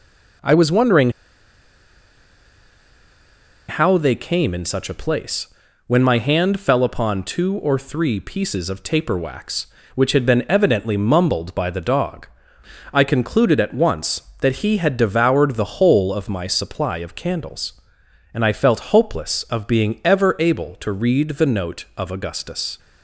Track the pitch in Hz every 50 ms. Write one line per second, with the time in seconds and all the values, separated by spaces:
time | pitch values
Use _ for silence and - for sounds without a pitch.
0 | _ _ _ _ _ _ _ _ - 143 151 170 170 143 165 208 254 247 190 151
1 | 131 123 - _ _ _ _ _ _ _ _ _ _ _ _ _ _ _ _ _
2 | _ _ _ _ _ _ _ _ _ _ _ _ _ _ _ _ _ _ _ _
3 | _ _ _ _ _ _ _ _ _ _ _ _ _ - - - 156 180 190 180
4 | 151 139 117 - - - 170 180 160 101 87 87 87 - - 95 - - 90 -
5 | - 156 160 131 - - - - - _ _ _ _ _ _ _ _ - 120 127
6 | 131 127 123 117 104 139 151 160 175 190 202 190 - - 131 123 127 120 - -
7 | 117 110 101 95 92 - - - 175 190 196 208 - 147 135 127 - - - 156
8 | 170 147 110 98 - - - 190 196 - - 95 85 87 95 - - - 165 156
9 | 156 - 101 90 82 76 62 - - - - - - - _ - - - - 127
10 | 135 - - 139 123 131 123 120 - - 175 208 208 160 120 101 - 117 107 101
11 | 101 110 139 170 185 151 98 82 85 85 - 95 90 90 87 95 85 120 131 143
12 | 113 73 - - - - - _ _ _ _ _ - - - - - - - 143
13 | 139 - 143 127 117 - - 220 240 196 156 113 104 - - 123 160 165 98 76
14 | - - - - _ - - - - 135 127 - - 208 214 190 165 156 131 113
15 | 120 101 95 117 117 127 131 143 147 143 123 113 104 - - - 190 180 135 101
16 | 95 95 95 104 95 - 101 90 87 92 - - 101 - - - 156 123 87 85
17 | 85 82 - - - 170 185 165 - - - - - - - - _ _ _ _
18 | _ _ _ _ _ _ - 113 117 110 104 - - 131 113 - - - - 214
19 | 226 - - 78 78 - - - - - 120 113 104 - 120 113 107 104 113 -
20 | - 170 196 190 196 190 - - 165 170 156 - 82 73 82 - - 107 98 95
21 | 113 120 127 139 151 151 143 - 160 143 117 101 90 82 - - - _ _ -
22 | 95 87 - 98 95 85 - - - - 76 - - - - _ _ _ _ _